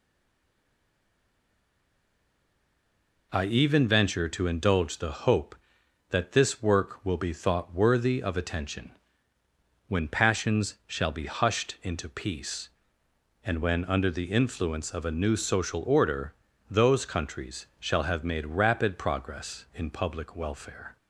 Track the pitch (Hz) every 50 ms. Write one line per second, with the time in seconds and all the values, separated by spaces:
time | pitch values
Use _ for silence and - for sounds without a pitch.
0 | _ _ _ _ _ _ _ _ _ _ _ _ _ _ _ _ _ _ _ _
1 | _ _ _ _ _ _ _ _ _ _ _ _ _ _ _ _ _ _ _ _
2 | _ _ _ _ _ _ _ _ _ _ _ _ _ _ _ _ _ _ _ _
3 | _ _ _ _ _ _ - 98 95 101 117 123 147 147 147 151 131 104 110 107
4 | 101 92 - 90 85 82 - - 92 87 85 80 78 104 98 92 85 82 - -
5 | 90 80 78 - - 131 117 85 76 - - _ _ _ _ _ _ _ _ _
6 | _ _ - 92 87 - - 135 135 - - - 110 107 101 98 92 - - -
7 | - 95 90 85 95 87 80 - - 98 87 87 85 - 87 87 104 117 123 123
8 | 117 127 127 - - 98 87 90 85 - - 80 73 69 - - - - - _
9 | _ _ _ _ _ _ _ _ _ _ _ _ _ _ _ _ _ _ 98 87
10 | 80 76 - - 113 113 110 - - 113 107 107 101 - - _ _ _ - -
11 | 95 80 80 85 76 - - - 120 113 - - - - - _ - 92 85 82
12 | - 80 _ - - 110 85 69 - - - - - - _ _ _ _ _ _
13 | _ _ _ _ _ _ _ _ _ 98 87 80 80 87 85 85 90 90 95 95
14 | 92 95 82 90 90 87 101 117 131 117 - - 92 82 80 78 78 - - 87
15 | 80 82 78 80 95 107 110 107 - - 110 95 87 - - 85 80 120 139 156
16 | 120 80 71 69 69 69 _ _ _ _ _ _ _ _ 95 104 117 127 135 120
17 | - - - 85 76 - - - 65 64 - - - _ _ _ - - 98 85
18 | 78 90 87 80 78 85 82 80 76 76 80 92 104 110 113 - 120 101 87 -
19 | - 92 71 69 - - 73 - - - - - - _ _ - 82 78 - -
20 | 92 85 78 82 76 - - 87 80 76 73 - - - - - - - - _
21 | _